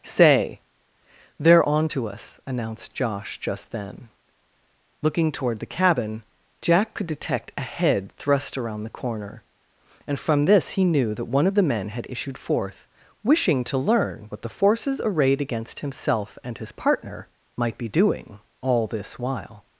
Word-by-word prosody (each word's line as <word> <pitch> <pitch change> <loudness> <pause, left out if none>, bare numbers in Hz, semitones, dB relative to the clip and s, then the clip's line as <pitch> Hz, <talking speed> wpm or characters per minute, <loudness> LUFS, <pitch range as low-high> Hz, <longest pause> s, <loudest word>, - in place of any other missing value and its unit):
"Say, - - +5 0.8
they're 165 +2 +8
on 150 +2 +2
to 135 -7 -2
us," 105 +1 -11
announced 115 -4 -5
Josh 105 -5 -4
just - - -5
then. 105 +3 -9 0.9
Looking 155 0 +2
toward 120 -6 -2
the - - -8
cabin, 120 -12 +1 0.4
Jack 200 +6 +3
could 205 - -5
detect 155 -3 -4
a - - -3
head 95 -1 0
thrust 140 -1 0
around 110 -4 -4
the - - -7
corner; 110 -4 -7 0.6
and 140 -1 -2
from 145 -2 +2
this 200 +1 +5
he 190 - +2
knew 135 -11 +2
that 120 - -5
one 140 +8 +2
of 195 +1 +2
the 205 - +5
men 110 - 0
had 115 +3 -7
issued 130 +1 -6
forth, 95 0 -3 0.4
wishing 205 - +4
to 135 - -1
learn 200 - +1
what 105 - -10
the 115 - -6
forces 230 - +2
arrayed 145 -9 +2
against 115 -4 -4
himself 115 -7 -2
and 120 -3 -7
his - - -9
partner - - -2 0.3
might 120 -2 -1
be 120 - -5
doing 155 - +1 0.2
all 120 -4 +2
this 105 -4 -6
while. 120 -5 -6
130 Hz, 160 wpm, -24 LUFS, 110-160 Hz, 0.9 s, they're